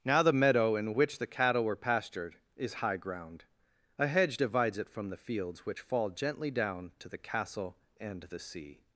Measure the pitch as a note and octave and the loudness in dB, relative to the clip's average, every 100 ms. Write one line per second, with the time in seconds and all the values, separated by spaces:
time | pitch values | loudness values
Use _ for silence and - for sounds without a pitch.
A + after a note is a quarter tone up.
0 | B2+ D3 E3 C3+ C#3 B2 A2+ G#2+ G#2+ A2 | 4 6 6 6 6 6 4 2 0 2
1 | D3 - A#2 - B2+ B2 A2 G2+ B2 A#2 | 2 0 -8 2 2 4 0 -2 0 0
2 | - F#2 E2+ - _ - B2 - A2 F#2+ | 0 -8 -8 -12 _ -8 -8 -4 -4 -2
3 | F#2+ F2+ E2 E2 - _ _ _ _ - | -6 -8 -10 -16 -20 _ _ _ _ -4
4 | C#3+ F3 F3+ A#2+ B2+ B2 A#2 G2 - - | 0 2 2 0 0 2 2 -2 -8 -8
5 | G2+ F#2 - A2 F2+ E2+ - - - B2 | -8 -8 -6 -4 -4 -8 -10 -10 -4 -2
6 | G#2+ F2 C#3 D3 D3+ B2 G#2+ F2+ F2+ _ | -2 -4 -6 -4 -4 -2 -2 -4 -10 _
7 | F2 - - A2+ G2+ - F#2 - _ _ | -16 -14 -6 -6 -4 -6 -8 -10 _ _
8 | G#2+ F#2+ D#2+ F2 - F2 D2 C#2+ _ | -10 -10 -10 -12 -10 -12 -14 -18 _